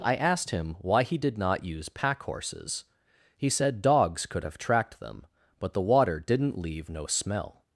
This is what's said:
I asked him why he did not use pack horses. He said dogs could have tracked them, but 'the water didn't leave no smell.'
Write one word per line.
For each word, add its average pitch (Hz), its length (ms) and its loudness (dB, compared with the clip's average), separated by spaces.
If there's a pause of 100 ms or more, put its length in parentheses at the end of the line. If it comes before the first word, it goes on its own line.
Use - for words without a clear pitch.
I 127 140 2
asked 170 340 0
him 80 300 -2
why 101 240 2
he 165 140 -2
did 135 200 -2
not 95 260 0
use 78 260 -8
pack - 340 -4
horses. - 640 -8 (520)
He 139 120 0
said 131 320 2
dogs 107 440 4
could - 180 -6
have 80 140 -8
tracked - 420 0
them, 53 260 -14 (340)
but 92 140 -6
'the 101 80 0
water 101 380 4
didn't 131 380 0
leave 80 320 -6
no 78 180 -8
smell.' - 560 -4 (120)